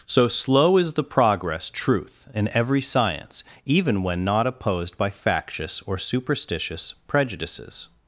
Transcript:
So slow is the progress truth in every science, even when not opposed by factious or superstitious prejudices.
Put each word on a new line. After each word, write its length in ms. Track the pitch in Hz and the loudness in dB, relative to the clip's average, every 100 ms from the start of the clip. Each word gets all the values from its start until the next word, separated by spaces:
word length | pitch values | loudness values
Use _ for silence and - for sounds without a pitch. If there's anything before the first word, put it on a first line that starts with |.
So 220 | - - 120 | 2 4 4
slow 500 | - - 135 165 190 | 2 2 4 6 4
is 160 | 170 | 2
the 100 | 151 | -2
progress 640 | 139 - 113 101 87 80 - | -2 4 4 2 -2 -6 -6
truth 560 | - - 104 - _ - | -4 0 0 -2 _ -8
in 140 | 107 104 | -2 0
every 320 | 117 120 139 | 2 2 0
science, 640 | 131 131 107 73 - - - - | 2 0 0 -2 -10 -14 -14 -14
even 360 | - 160 175 101 | 0 2 2 0
when 240 | 92 87 | 0 0
not 220 | 92 107 120 | 2 2 0
opposed 500 | 127 110 90 87 - | -2 -2 -2 -4 -2
by 120 | 98 | -4
factious 720 | - 110 85 - - 80 - | 0 0 0 -4 -10 -8 -8
or 140 | - 92 | -6 -6
superstitious 1000 | - 127 127 143 - 85 - 82 - - - | -2 -4 -2 -4 -4 -6 -6 -8 -10 -12 -4
prejudices. 840 | 143 131 85 78 - - - - _ | -2 -2 -4 -8 -8 -10 -12 -14 _